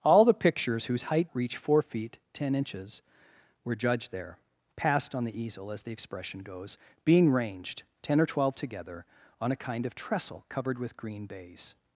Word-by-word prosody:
All 215 - +10
the 235 - +9
pictures 120 - +2
whose 125 +1 -1
height 160 +5 +2
reach 125 -1 -2
four 150 0 +4
feet 115 -2 -8
ten 140 -2 -1
inches 105 -8 -4 0.6
were 120 -1 -1
judged 120 +1 0
there 90 -2 -10 0.4
'passed 140 0 +1
on 125 -2 -1
the 115 0 -5
easel,' 105 -3 -8
as 105 0 -8
the 115 - -8
expression 95 -3 -8
goes 95 0 -9 0.3
being 165 -1 +8
ranged, 110 -8 -2 0.2
ten 150 +1 +4
or 160 - +5
twelve 135 -2 +1
together, 100 - -9 0.4
on 115 +3 0
a 135 - -1
kind 125 -2 -4
of 125 - -8
trestle - - -4
covered 130 -2 -3
with 120 -2 -7
green 105 -2 -9
baize. 90 -3 -12
120 Hz, 180 wpm, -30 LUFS, 105-135 Hz, 0.6 s, All